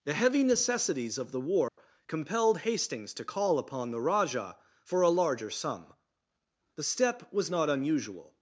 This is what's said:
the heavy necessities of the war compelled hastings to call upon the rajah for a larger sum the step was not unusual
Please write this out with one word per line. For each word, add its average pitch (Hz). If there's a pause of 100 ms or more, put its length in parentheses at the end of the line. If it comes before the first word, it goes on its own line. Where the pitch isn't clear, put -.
the 147
heavy 254
necessities 208
of 127
the 131
war 147 (260)
compelled 180
hastings 147
to 113
call 196
upon 123
the 117
rajah 127 (280)
for 180
a 175
larger 143
sum 95 (880)
the 151
step 247
was 185
not 160
unusual 135